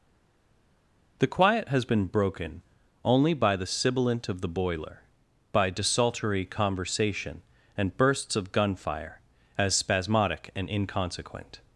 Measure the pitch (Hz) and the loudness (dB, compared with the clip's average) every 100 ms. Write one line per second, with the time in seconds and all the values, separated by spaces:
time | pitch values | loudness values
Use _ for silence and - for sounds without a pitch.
0 | _ _ _ _ _ _ _ _ _ _ | _ _ _ _ _ _ _ _ _ _
1 | _ _ 135 - 190 226 147 135 120 113 | _ _ -2 4 4 4 0 -2 2 0
2 | 92 107 98 - 80 82 _ _ _ _ | 2 2 0 -2 -10 -12 _ _ _ _
3 | 110 131 151 151 110 95 92 - 131 131 | 2 4 4 2 2 2 -2 0 0 2
4 | 123 117 - 92 92 87 92 82 76 - | 0 -2 -4 -6 -4 -2 -2 -4 -8 -14
5 | _ _ _ _ _ 110 95 92 101 - | _ _ _ _ _ 2 2 0 -2 2
6 | 120 - 110 98 90 - 101 92 87 - | 0 0 -2 -2 -2 0 0 0 -4 -2
7 | 107 95 - 80 _ _ _ - 98 - | -2 -2 -10 -12 _ _ _ -2 -2 2
8 | 131 135 - 110 92 110 104 92 - 76 | 2 2 -2 -4 -2 0 0 0 -4 -6
9 | 76 - _ _ _ - 98 - - 95 | -10 -16 _ _ _ 0 0 0 2 0
10 | 92 110 98 80 - - 92 104 98 101 | 2 2 2 -2 -8 -8 -4 -2 -2 -2
11 | 90 - 80 - - - _ | -4 -6 -12 -14 -16 -20 _